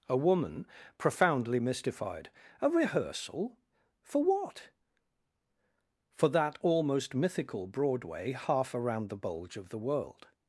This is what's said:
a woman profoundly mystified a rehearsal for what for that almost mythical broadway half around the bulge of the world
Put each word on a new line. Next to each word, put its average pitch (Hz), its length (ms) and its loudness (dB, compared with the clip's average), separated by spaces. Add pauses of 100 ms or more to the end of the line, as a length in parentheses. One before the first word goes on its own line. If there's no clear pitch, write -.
a 131 80 2
woman 143 480 2 (320)
profoundly 127 640 4
mystified 110 720 -4 (280)
a 277 100 4
rehearsal 208 880 0 (440)
for 285 220 0
what 392 460 0 (1400)
for - 200 2
that 151 320 0
almost 151 520 2
mythical 131 540 -2
broadway 120 640 -2
half 131 420 0
around 113 360 -2
the 101 120 -8
bulge 90 380 -6
of 95 100 -12
the 113 100 -8
world 117 500 -4 (200)